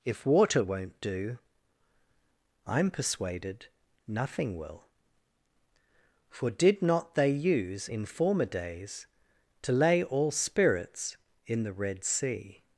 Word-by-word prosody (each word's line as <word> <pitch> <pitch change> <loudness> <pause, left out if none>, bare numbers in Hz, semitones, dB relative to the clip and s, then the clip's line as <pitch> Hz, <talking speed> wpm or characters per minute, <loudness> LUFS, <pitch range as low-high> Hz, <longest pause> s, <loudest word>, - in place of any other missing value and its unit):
"If 115 -4 -5
water 175 +10 +6
won't 95 -1 -7
do, 100 +4 -5 1.3
I'm 170 - +2
persuaded 95 - -4 0.4
nothing 110 -3 -4
will, 80 - -13 1.4
for 120 - -4
did 190 - +5
not 170 -1 +1
they 145 -3 +4
use, 140 - 0
in 110 -2 -6
former 170 - +1
days, 85 +3 -9 0.5
to - - -1
lay 165 +7 +5
all 145 +3 0
spirits 150 - +1 0.3
in 115 -1 -1
the 105 -2 -6
Red 95 -1 -6
Sea?" 105 -7 -2
120 Hz, 115 wpm, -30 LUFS, 100-155 Hz, 1.4 s, water